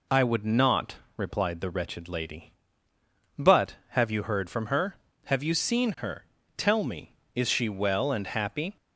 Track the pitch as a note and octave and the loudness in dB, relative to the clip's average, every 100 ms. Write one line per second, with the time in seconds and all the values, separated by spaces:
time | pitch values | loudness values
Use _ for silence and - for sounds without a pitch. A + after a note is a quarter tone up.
0 | _ C3+ B2 A2+ G#2+ A#2 C3+ F#2+ - - | _ 4 4 2 2 4 4 2 -2 -14
1 | - - F#2+ - F2+ E2 F#2 F#2 E2+ - | -16 -8 -4 0 0 0 -4 -4 -4 -8
2 | E2 F2 E2 D#2 - _ _ _ _ _ | -8 -6 -6 -10 -16 _ _ _ _ _
3 | _ _ _ - D3 E3 G2 - _ - | _ _ _ 2 6 6 4 -6 _ 0
4 | A2+ A2 G2+ G#2 F#2 A#2 G#2+ C#3 F#3+ - | 2 0 0 -2 -2 -6 -2 -2 -2 -8
5 | _ _ - C3 D3+ E3 - A#3 B3 - | _ _ -2 -2 0 -2 0 0 0 -2
6 | G#2 D2 _ _ _ - G3+ A3 D#3 E2 | -6 -8 _ _ _ -4 0 0 -2 -6
7 | - _ _ - B2 - A2+ G2 G2+ G2 | -10 _ _ -4 -2 0 -2 0 0 2
8 | C#3 A#2 F#2+ A2+ G#2 - E3+ - _ | 0 -2 -4 -2 -2 -4 -8 -10 _